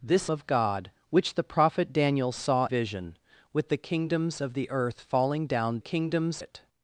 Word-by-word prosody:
This 180 +4 +2
of 150 -2 -3
God 100 -4 0 0.2
which 180 +3 +3
the 170 - +1
Prophet 160 +3 +3
Daniel 140 -4 +3
saw 130 +1 +1
vision, 105 -9 -3 0.3
with 155 +1 -1
the 150 - +2
kingdoms 165 -1 -2
of 140 -3 -4
the 135 -3 -3
earth 125 -3 -2
falling 140 +4 +1
down 115 -4 -1
kingdoms 165 - -2
it. - - -14
145 Hz, 165 wpm, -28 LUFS, 120-160 Hz, 0.3 s, which